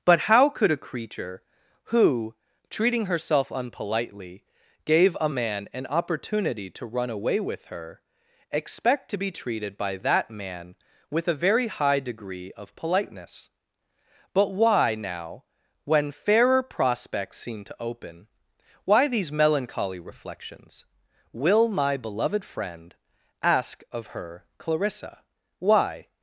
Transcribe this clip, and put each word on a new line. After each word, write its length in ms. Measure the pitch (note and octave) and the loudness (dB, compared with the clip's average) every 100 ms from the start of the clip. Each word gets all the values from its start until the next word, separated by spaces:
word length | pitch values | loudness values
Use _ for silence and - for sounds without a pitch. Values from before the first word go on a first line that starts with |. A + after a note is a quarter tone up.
But 160 | - E3+ | 6 4
how 280 | - A3+ C4+ | 6 6 6
could 220 | - G3 | 4 2
a 160 | D3 - | 2 -2
creature 560 | B2 A2+ - F#2 F#2 _ _ _ _ | -8 -6 -8 -8 -10 _ _ _ _
who 480 | - A#3 F#3+ B2 A2 - _ _ _ | -2 4 4 4 -4 -10 _ _ _
(treating 340 | - A#3 A#3+ | -2 0 0
herself 460 | F#3+ E3+ - D3 C3 | -2 -2 2 2 2
unpolitely) 960 | C3 B2 - G#2 A2 A#2+ G2+ F2+ F#2 _ _ _ _ | -4 -6 -6 -2 0 -2 -8 -12 -14 _ _ _ _
gave 300 | - D#3 F#3 E3 | 2 6 6 4
a 80 | D#3 | -2
man 420 | C3 A2+ G#2 G2+ | 0 -2 -4 -6
an 140 | B2+ C3+ | -10 -2
opportunity 840 | D3+ - D#3+ - G#3+ F3+ G#2+ F#2+ | -2 -2 -6 -2 -2 -2 -4 -8
to 240 | - A#2 | -8 -6
run 160 | A#2+ B2 | -4 -4
away 300 | G#2+ A2+ G3 | -2 0 0
with 260 | E3 F#2+ - | -2 -6 -8
her, 340 | F2 E2 E2+ _ _ _ _ _ | -10 -10 -16 _ _ _ _ _
expect 580 | D3+ - - A#3 C#4+ - | -4 -2 0 0 0 -2
to 60 | F#3 | -4
be 160 | G3 | -4
treated 440 | - B2 A2+ G#2 G2 | -4 -6 -4 -6 -4
by 200 | G2+ F#2+ | -4 -2
that 340 | A#2+ F3 - | 0 0 0
man 460 | G#2+ F#2+ F2+ F2 - _ _ _ | -10 -8 -10 -12 -20 _ _ _
with 160 | D#3 E3+ | -4 -2
a 160 | D3 | 0
very 240 | F3+ A3+ A#3+ | 0 0 -2
high 320 | - C#3+ C#3+ | 0 2 2
degree 540 | B2+ A2+ G2 F#2 F#2 | -2 -8 -8 -8 -10
of 240 | - G2+ - | -12 -16 -8
politeness? 760 | D#3+ F#3 F#3+ F#2+ E2+ - - _ _ _ _ _ _ _ _ | -2 -2 -2 -12 -12 -14 -14 _ _ _ _ _ _ _ _
But 200 | F#3+ G3+ | 2 2
why, 420 | F#3+ A3+ F#3+ B2 | 2 4 4 2
now, 500 | A2 G2+ F2 E2+ G#2 _ _ _ _ | 0 -6 -6 -8 -12 _ _ _ _
when 300 | - D3+ D3 | 2 2 2
fairer 500 | - - A3 B3+ C4 | -4 2 4 6 2
prospects 760 | B3+ - C3 B2 - G#2+ G2 - | 0 0 0 0 -4 -6 -6 -8
seem 260 | B2 A2 | -8 -10
to 120 | G2+ - | -12 -8
open, 480 | A#2 A#2 F2 E2+ G#2 _ _ _ _ _ | -8 -6 -12 -14 -20 _ _ _ _ _
why 240 | - G#3+ C#4+ | 4 4 4
these 240 | A#3+ D#3 | 0 -2
melancholy 680 | D3+ D3+ D3+ B2 - G2 F#2 | 2 4 4 -2 -4 -4 -4
reflections? 840 | E2+ - F2+ E2+ - - - - - _ _ _ _ | -12 -12 -12 -12 -14 -16 -18 -20 -20 _ _ _ _
will 380 | A2+ D3+ G#3+ A#3 | -2 2 4 4
my 260 | F#3+ C#3+ | 2 0
beloved 480 | C#3 A2+ G#2 C#3+ G3+ | 0 -4 -2 -2 -2
friend 520 | - - F#2+ E2 E2+ _ _ _ _ _ | -4 -6 -6 -8 -16 _ _ _ _ _
ask 400 | F3 D3 - - - | 2 2 0 -10 -8
of 160 | A#2+ A2+ | -10 -8
her 380 | A2+ E2+ F2 _ _ | -10 -8 -12 _ _
Clarissa? 640 | - D#3+ G3+ - - - _ _ _ _ | -4 -2 -2 -4 -8 -16 _ _ _ _
Why? 500 | F#3 G#3+ G2+ E2 - _ | 2 4 2 -6 -16 _